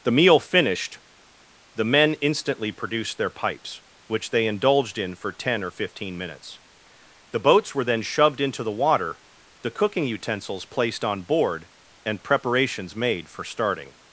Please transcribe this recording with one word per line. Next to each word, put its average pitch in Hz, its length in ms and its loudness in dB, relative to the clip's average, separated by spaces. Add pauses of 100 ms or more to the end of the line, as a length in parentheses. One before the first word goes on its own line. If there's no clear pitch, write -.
The 123 80 2
meal 156 280 8
finished, 131 580 0 (800)
the 110 80 0
men 151 300 4
instantly 139 580 -2
produced 110 440 -6
their 101 140 0
pipes, - 500 -6 (280)
which 147 220 -4
they 113 140 2
indulged 113 540 2
in 92 160 -4
for 98 160 -6
ten 113 320 -4
or 90 80 -4
fifteen 95 460 -8
minutes. 85 420 -12 (720)
The - 80 -4
boats 156 380 4
were 127 80 0
then 113 180 0
shoved 147 380 2
into 131 240 -4
the 107 140 -4
water, 120 400 0 (440)
the 117 80 -2
cooking 196 360 0
utensils 104 580 -6
placed 120 400 -2
on 101 180 -2
board, 95 460 0 (360)
and 107 200 -4
preparations 123 720 0
made 110 320 -2
for - 160 -14
starting. 85 500 -4 (180)